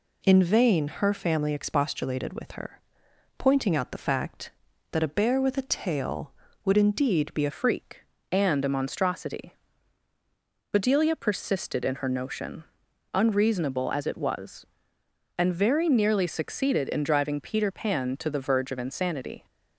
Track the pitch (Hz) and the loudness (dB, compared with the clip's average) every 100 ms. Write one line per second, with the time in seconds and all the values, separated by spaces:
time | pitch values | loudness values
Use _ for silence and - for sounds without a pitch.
0 | _ _ - 190 175 214 247 175 147 - | _ _ 6 6 6 4 6 4 0 0
1 | 202 202 175 160 151 147 - 147 147 - | -2 0 -2 0 0 -4 -2 -2 -2 -4
2 | 135 131 123 - - - 50 - _ _ | -4 -4 -4 -8 -10 -12 -12 -14 _ _
3 | _ _ _ _ 262 277 202 156 127 - | _ _ _ _ 2 4 2 0 -2 -4
4 | - 135 135 _ - _ _ _ _ 160 | -2 -2 -2 _ -18 _ _ _ _ -2
5 | 156 - 220 262 262 262 - - 190 147 | 0 0 2 2 2 -2 -4 -6 -2 -2
6 | 127 151 151 - - _ - 196 208 202 | -2 -4 -8 -14 -20 _ 2 4 4 4
7 | 277 170 147 - 147 - 247 - _ - | 2 2 2 0 -2 0 0 0 _ -20
8 | _ _ _ 196 196 143 139 139 135 - | _ _ _ 0 2 2 0 0 -2 0
9 | 185 175 135 - - _ _ _ _ _ | -2 -2 -6 -8 -12 _ _ _ _ _
10 | _ _ _ _ _ _ _ 208 220 285 | _ _ _ _ _ _ _ 0 2 2
11 | 311 320 - 196 - 190 - 127 - 131 | 2 0 -2 -4 -4 -4 -2 -2 -2 -2
12 | 131 127 131 - 71 110 - _ _ _ | -2 -2 -4 -8 -8 -10 -16 _ _ _
13 | _ - 226 202 214 196 151 131 131 147 | _ 0 2 2 2 2 -2 -2 -2 -2
14 | 147 - 135 - 98 - - _ _ _ | -4 -4 -4 -4 -10 -16 -20 _ _ _
15 | _ _ _ - 180 170 208 294 339 247 | _ _ _ -2 0 2 0 2 2 2
16 | 208 208 180 - - - 277 185 135 151 | 2 2 0 -4 -8 -2 0 0 0 -2
17 | 147 147 143 147 - 214 208 - 220 156 | 0 0 0 -4 -2 -2 -2 -2 -2 -2
18 | 127 135 151 143 135 131 131 131 127 - | -2 -4 -4 -4 0 0 0 -6 -6 -4
19 | 180 151 73 55 _ _ _ | -4 -4 -8 -12 _ _ _